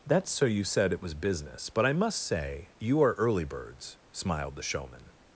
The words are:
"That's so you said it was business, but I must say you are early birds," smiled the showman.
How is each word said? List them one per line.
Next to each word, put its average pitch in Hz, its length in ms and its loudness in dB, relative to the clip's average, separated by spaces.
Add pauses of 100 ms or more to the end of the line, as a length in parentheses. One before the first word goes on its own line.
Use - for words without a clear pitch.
"That's 180 260 4
so - 140 2
you 104 180 2
said 95 280 2
it 87 100 -2
was 87 120 -6
business, 76 560 -4
but 110 160 2
I 135 80 2
must 196 280 0
say 73 480 -4 (100)
you 131 220 2
are 127 120 6
early 104 300 2
birds," 64 540 -10 (140)
smiled 73 440 -4
the 71 80 -10
showman. 60 480 -8 (240)